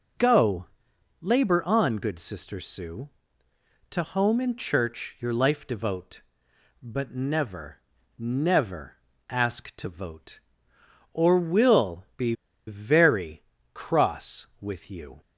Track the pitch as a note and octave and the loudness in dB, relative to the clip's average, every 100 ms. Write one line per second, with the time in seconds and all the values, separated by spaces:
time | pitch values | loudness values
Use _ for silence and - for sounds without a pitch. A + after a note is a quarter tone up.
0 | _ _ A#3+ A3+ A2 F2+ - _ _ _ | _ _ 4 6 4 0 -8 _ _ _
1 | _ _ E3+ B3+ G#3+ F3 E3 A3 D#3 G#2+ | _ _ 0 2 2 0 2 0 2 0
2 | G#2+ F2 - G2 - F#2+ - - E2+ F2 | -4 -6 -10 -10 -8 -10 -8 -8 -8 -10
3 | C#3+ _ _ _ _ _ _ _ _ - | -12 _ _ _ _ _ _ _ _ -6
4 | D#3+ F#3+ G3+ A#3 B3+ A#3+ - C#3 A#2 - | -4 0 2 2 -2 -4 0 0 0 -4
5 | - - A#2+ A#2 C3+ D3+ - A2 G#2+ F#2 | -16 -8 -4 2 2 0 -6 -4 -2 -4
6 | - - _ _ _ _ _ _ A#2+ A#2 | -8 -20 _ _ _ _ _ _ -10 -8
7 | C#3 B2+ C3+ D#3 B2 F#2 D2+ - _ _ | -6 -4 -2 -2 -2 -6 -12 -18 _ _
8 | _ - A#2 B2+ D#3+ F3+ G#2 F2 C2 _ | _ -8 -4 0 2 2 0 -8 -14 _
9 | _ _ - B2 A#2+ - - - G#2+ E2 | _ _ -8 -2 -2 -2 -14 -10 -10 -8
10 | F2+ D#2+ - - _ _ _ _ _ _ | -12 -12 -18 -20 _ _ _ _ _ _
11 | _ - E3+ F3+ E3 F#3 B3+ F#3+ G2 E2+ | _ 0 4 4 2 4 6 6 4 -6
12 | _ - A#2+ A2+ _ _ - G2+ G#2+ D#3 | _ -4 -2 -2 _ _ -16 -14 2 6
13 | E3 G#2+ E2 D#2 _ _ _ - - E3 | 6 4 -4 -12 _ _ _ -18 0 2
14 | A2+ D2+ - - - _ G2+ F2+ - F#2 | 2 0 -12 -12 -16 _ -10 -10 -10 -12
15 | D2 C#2 _ | -12 -18 _